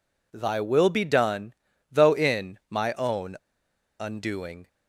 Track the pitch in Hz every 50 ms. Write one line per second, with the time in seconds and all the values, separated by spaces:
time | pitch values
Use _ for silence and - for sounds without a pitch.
0 | _ _ _ _ _ _ - 110 117 110 110 110 107 107 127 147 175 190 170 214
1 | 202 151 143 131 117 110 104 101 101 117 _ _ _ _ _ _ _ _ 123 143
2 | 151 156 147 135 156 143 120 107 95 92 95 _ _ _ 107 107 110 117 117 -
3 | 127 123 113 101 92 92 95 - _ _ _ _ _ _ _ _ _ _ _ _
4 | 107 107 107 107 104 110 101 95 90 87 85 87 90 _ _ _ _